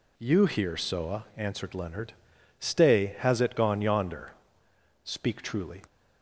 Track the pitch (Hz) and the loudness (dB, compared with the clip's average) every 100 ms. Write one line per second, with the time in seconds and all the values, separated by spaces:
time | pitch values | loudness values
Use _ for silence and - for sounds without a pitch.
0 | _ _ 117 175 202 - 92 82 - 90 | _ _ 2 4 6 2 -2 -4 -4 -4
1 | 82 104 - - 104 98 92 92 87 87 | -4 -6 -10 -6 -6 -4 -8 -6 -8 -8
2 | 113 - _ _ _ _ - - 156 110 | -10 -14 _ _ _ _ -4 4 6 6
3 | 98 - 127 117 120 - 110 104 104 104 | 2 0 0 2 0 2 0 2 2 2
4 | 92 78 60 - _ _ _ _ _ _ | 0 -8 -14 -20 _ _ _ _ _ _
5 | - - 123 - - 104 85 90 - _ | -14 -4 -4 -4 -6 -6 -6 -12 -18 _
6 | _ _ | _ _